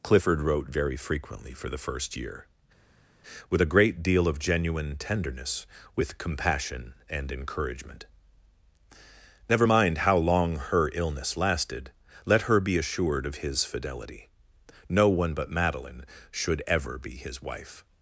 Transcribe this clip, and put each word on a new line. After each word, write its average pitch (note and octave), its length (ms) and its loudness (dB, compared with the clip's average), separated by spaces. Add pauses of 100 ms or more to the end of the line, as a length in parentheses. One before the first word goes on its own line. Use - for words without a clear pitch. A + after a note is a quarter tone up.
Clifford F2 380 4
wrote D2 260 0
very C#2 300 -2
frequently - 540 -6
for B1+ 180 -10
the C2 80 -6
first - 400 -6
year, A#1+ 300 -10 (1040)
with F2 120 4
a D#2+ 100 2
great G2 300 6
deal F2 260 4
of D2 100 0
genuine D#2+ 600 -2
tenderness, C#2 680 -6 (300)
with - 220 -2
compassion C#2 760 -4 (140)
and C#2 240 -6
encouragement. C2 720 -8 (1400)
Never A#2 180 6
mind G#2+ 360 6
how G2 180 6
long E2+ 380 4
her D2+ 380 0
illness E2 440 -4
lasted, D#2+ 540 -2 (340)
let G#2+ 160 6
her G#2+ 180 4
be F#2+ 180 2
assured D2+ 480 0
of C#2 100 -6
his C#2 300 -2
fidelity; B1 640 -10 (580)
no G2+ 220 6
one E2+ 240 2
but C2+ 180 -6
Madeline D2 540 -4 (260)
should - 340 -4
ever C2 320 -2
be A#1 200 -12
his - 240 -12
wife. - 420 -12 (180)